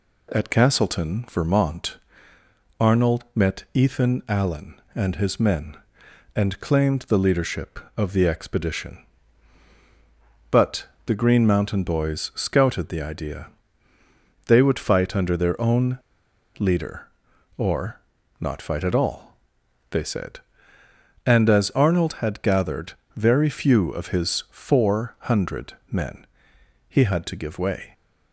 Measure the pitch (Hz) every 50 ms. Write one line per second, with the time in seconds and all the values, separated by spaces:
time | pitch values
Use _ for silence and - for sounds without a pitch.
0 | _ _ _ _ _ - - 110 107 - - 117 117 139 - - 113 - - -
1 | 82 78 90 113 123 - - 90 80 82 95 104 95 76 76 85 - - - -
2 | _ _ _ - - - _ _ _ _ _ _ _ _ _ _ 113 110 113 117
3 | 120 120 120 120 - _ _ 110 101 95 - - - _ _ 131 131 131 - -
4 | 127 123 127 131 - - 104 101 98 90 82 76 82 78 - _ _ _ _ -
5 | 101 95 87 - 104 95 - - 113 107 90 76 76 76 73 - _ _ _ _
6 | - - - - _ - _ - 101 98 92 - - - 143 139 139 139 135 131
7 | - - 110 98 95 95 90 85 85 - - - 71 _ _ - - - _ -
8 | 107 87 95 95 90 85 76 - - - - 92 82 82 78 - - 73 73 -
9 | _ _ _ _ _ _ _ _ _ _ _ _ _ _ _ _ _ _ _ _
10 | _ _ _ _ _ _ _ _ _ _ - 120 98 - - - - _ _ _
11 | _ - 110 101 117 120 123 120 117 110 104 101 101 - - 98 87 87 85 80
12 | 78 78 78 - - - _ - - - - 143 135 131 - - 82 - 90 80
13 | 73 76 78 - 78 76 73 73 76 - _ _ _ _ _ _ _ _ _ _
14 | _ _ _ _ _ _ _ _ _ - 117 123 135 139 131 - - - 101 92
15 | 92 - - 101 92 87 87 82 87 87 87 - 117 113 117 123 127 123 127 -
16 | _ _ _ _ _ _ _ _ _ _ _ - 104 95 90 82 - - - -
17 | - _ _ _ _ _ _ _ _ _ _ - 117 95 85 69 90 110 - _
18 | _ _ _ _ _ _ _ _ - 73 67 - - - 80 76 90 92 95 131
19 | 139 - - - - - _ _ _ _ _ _ _ _ _ _ _ _ - 82
20 | 76 - - - 50 50 - - _ _ _ _ _ _ _ _ _ _ _ _
21 | _ _ _ _ _ 127 120 117 110 110 107 104 101 - - 135 143 160 170 180
22 | 170 151 - - - 110 104 - - 107 95 95 92 85 71 - 82 - - _
23 | _ _ _ - 107 113 123 143 151 151 - - - 143 127 110 90 73 - -
24 | - - - 90 82 - - - - _ _ - - - 147 131 113 101 101 107
25 | 117 120 - _ - - 123 104 92 - - 58 - - - _ _ _ 127 -
26 | - - - - - _ _ _ _ _ _ _ _ _ _ _ _ _ - 143
27 | 127 98 98 85 - - - 87 80 78 - - 90 98 92 - - - _ _
28 | _ _ _ _ _ _